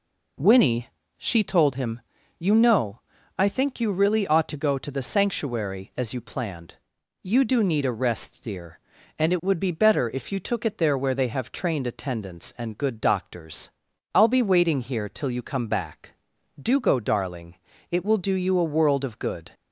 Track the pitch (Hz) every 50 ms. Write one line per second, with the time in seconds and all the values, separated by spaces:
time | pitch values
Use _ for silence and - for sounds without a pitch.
0 | _ _ _ _ _ _ _ - 135 185 240 262 180 127 117 120 120 - _ _
1 | _ _ _ _ - - - 226 202 - - 180 156 143 127 135 131 113 113 120
2 | _ _ _ _ _ _ _ _ 165 185 214 226 226 240 220 151 113 101 104 _
3 | _ _ _ _ _ _ _ - 196 202 - - 277 285 _ - 233 214 190 180
4 | 196 208 214 220 202 - 151 160 156 - - 139 - 147 139 135 - 147 123 139
5 | 127 - - 202 202 202 - - - 127 120 113 104 98 98 95 98 - _ -
6 | 123 110 - 123 - - - 139 120 101 90 85 82 80 - _ _ _ _ _
7 | _ _ _ _ _ 180 208 262 269 214 262 240 214 185 160 147 127 131 117 107
8 | 127 120 113 - - - _ - _ 120 98 90 85 82 - _ _ _ _ _
9 | - _ _ - 160 165 180 170 165 190 190 160 196 185 170 _ 220 214 208 160
10 | 123 113 - 131 - - 196 196 _ - 240 226 - 220 - - 165 151 143 131
11 | 135 135 131 127 131 120 110 139 127 - - - - 175 160 147 127 123 - -
12 | - 143 123 113 98 95 87 85 - - - - 120 113 107 - 143 135 120 107
13 | - 123 104 98 _ _ - 87 80 80 - - - - _ _ _ _ _ _
14 | _ _ - 175 214 220 247 254 233 196 185 175 175 170 156 135 117 110 131 110
15 | 104 101 _ - 151 131 123 123 120 - - 127 120 107 110 95 82 78 - _
16 | - - _ _ _ _ _ _ _ _ _ - 131 - 262 277 - 196 143 123
17 | 104 127 113 101 95 90 87 85 85 82 85 _ _ _ _ _ _ _ - 175
18 | 180 202 220 202 170 196 190 190 180 185 185 180 170 156 147 160 160 147 143 135
19 | 139 123 107 _ - 117 95 85 82 - - _ _ _